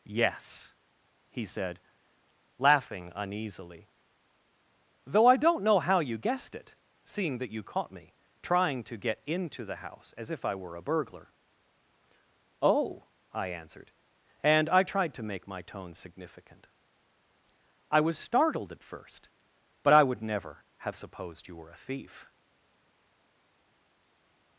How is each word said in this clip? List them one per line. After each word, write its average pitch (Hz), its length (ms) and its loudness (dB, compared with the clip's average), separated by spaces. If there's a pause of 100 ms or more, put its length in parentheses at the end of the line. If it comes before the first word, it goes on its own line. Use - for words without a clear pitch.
"Yes," - 680 -2 (560)
he 117 160 -6
said, 92 340 -6 (760)
laughing 123 560 4
uneasily, 98 760 -8 (1160)
"though 208 220 6
I 254 100 10
don't 302 260 2
know 208 160 6
how 180 200 2
you 123 180 -2
guessed 247 380 -4
it, - 200 -14 (280)
seeing 160 340 -4
that 113 140 -6
you 107 100 -6
caught 175 300 -6
me 85 240 -16 (260)
trying 170 420 0
to 117 140 -8
get 107 300 -2
into 165 360 -4
the 95 140 -6
house - 400 -14
as 113 140 -10
if 156 120 -8
I 104 120 -2
were 90 200 -8
a 87 60 -10
burglar." 110 520 -4 (1300)
"Oh," 220 460 2 (220)
I 104 160 -4
answered, 85 440 -12 (500)
and 156 280 4
I 185 120 6
tried 185 340 -2
to 123 80 -8
make 101 240 -6
my 95 140 -8
tone 90 320 -10
significant, 90 760 -16 (1200)
"I 156 100 6
was 160 160 0
startled 226 540 0
at 85 120 -14
first, - 460 -16 (540)
but 147 100 8
I 151 120 10
would 123 200 0
never 104 420 -4 (180)
have 104 120 -4
supposed 87 540 -12
you 85 80 -12
were 80 140 -14
a 87 40 -20
thief." - 560 -12 (2250)